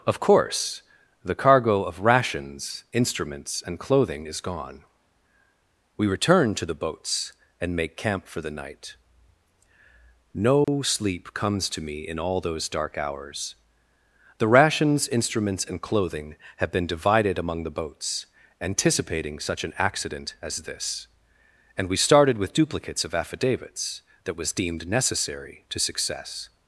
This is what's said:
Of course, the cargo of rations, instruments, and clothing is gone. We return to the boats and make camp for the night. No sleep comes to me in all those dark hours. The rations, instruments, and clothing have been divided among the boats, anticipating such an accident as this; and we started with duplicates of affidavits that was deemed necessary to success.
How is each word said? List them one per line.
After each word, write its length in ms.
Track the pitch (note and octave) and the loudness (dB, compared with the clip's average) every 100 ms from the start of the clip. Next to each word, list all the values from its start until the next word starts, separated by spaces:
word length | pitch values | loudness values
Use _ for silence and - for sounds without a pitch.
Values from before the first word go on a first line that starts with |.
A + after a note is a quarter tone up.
| - | 0
Of 120 | - | 0
course, 640 | - G3+ - - - - _ _ _ _ | 6 6 6 -4 -6 -8 _ _ _ _
the 120 | - | -6
cargo 480 | F2+ C3+ C3+ A#2 G2+ | 2 6 6 6 2
of 160 | F2+ E2+ | 0 0
rations, 840 | G#2+ B2 - D#2+ C#2 C#2 - - _ | 4 6 4 -6 -8 -12 -12 -12 _
instruments, 720 | A#2+ A#2+ - D#2 C#2 - - | 0 0 -2 -6 -8 -8 -8
and 160 | - F2 | -8 -10
clothing 460 | - C3+ G#2+ D2 D#2 | 2 2 2 -4 -8
is 140 | D#2 | -8
gone. 440 | - F2 C2+ C2+ _ _ _ _ _ _ _ _ _ _ _ - | -8 -8 -10 -14 _ _ _ _ _ _ _ _ _ _ _ 0
We 100 | G#2 | 0
return 480 | F#2+ - F3+ B2 | 2 4 6 6
to 120 | F#2 D#2+ | 0 -4
the 100 | D2+ | -4
boats 560 | D#2+ - - - - _ _ _ | -6 -6 -6 -6 -8 _ _ _
and 140 | F2 | -4
make 220 | F2 E2 - | -2 -4 -2
camp 320 | A2+ F#2 - | -2 -2 -6
for 120 | - | -8
the 100 | D#2 | -8
night. 440 | D2+ C#2+ - - - _ _ _ _ _ _ _ _ _ _ - _ _ | -10 -14 -16 -18 -20 _ _ _ _ _ _ _ _ _ _ -20 _ _
No 500 | - A2 C#3+ C#3+ C#3+ | 0 4 6 4 2
sleep 500 | C3 - G#2 F2+ - | -2 0 0 -2 -8
comes 360 | - G#2+ G2+ - | -2 0 0 -2
to 100 | - | -6
me 260 | D#2 D2+ D#2+ | -6 -8 -8
in 100 | D#2+ | -4
all 240 | F2 F#2 | -2 -2
those 280 | E2+ D#2+ - | -2 -4 -4
dark 280 | D#2+ D2+ D#2 | -4 -4 -4
hours. 600 | D2 C#2+ C#2+ C#2+ - - _ _ _ _ _ _ _ _ | -6 -6 -12 -10 -12 -12 _ _ _ _ _ _ _ _
The 80 | A2 | 6
rations, 640 | B2 D3+ - D3+ D3 - | 8 8 4 2 2 2
instruments, 560 | A#2 A2 A#2 G2+ F#2+ | 0 0 0 0 -2
and 160 | - F#2 | -4 -6
clothing 560 | - G#2+ F2 D#2 D2+ D2+ - - | 0 0 0 -4 -10 -16 -20 -6
have 120 | E2 | -2
been 160 | F#2 E2+ | 0 -2
divided 500 | E2 G2+ A2 G2+ F2 | 0 4 4 4 0
among 280 | E2+ E2 | -2 -4
the 140 | D#2+ D2+ | -6 -6
boats, 480 | D#2 - - - - _ _ _ | -8 -8 -8 -8 -10 _ _ _
anticipating 800 | F2+ G2 E3+ - - E2 D#2 D2+ | -4 0 2 0 -2 -4 -4 -6
such 240 | - F2 | -6 -4
an 80 | E2+ - | -6 0
accident 580 | F#2+ - - D2 C#2+ - | 0 0 -8 -8 -10 -12
as 220 | D#2 D#2 | -10 -10
this; 460 | D#2 C2 - - - _ _ _ _ _ _ - | -10 -10 -8 -8 -12 _ _ _ _ _ _ -6
and 120 | F#2 | -2
we 80 | F#2+ | 0
started 420 | - D3 C#3 A#2 | 6 8 8 4
with 140 | F#2+ | 0
duplicates 500 | - D#3 F2 - D2 | 2 2 0 -6 -6
of 120 | E2 | -4
affidavits 880 | E2 E2 - B2+ A2 - - - - _ _ | -4 -4 -2 0 -2 -6 -10 -10 -10 _ _
that 140 | - E2 | -8 -6
was 160 | - | -6
deemed 340 | - F2+ E2 E2 | -2 -4 -4 -2
necessary 800 | A#2 - F2 - C#2+ - - _ | 0 0 -2 -6 -8 -14 -18 _
to 100 | - | -6
success. 680 | - - - C#2 - - - _ | -4 -4 -6 -6 -10 -14 -16 _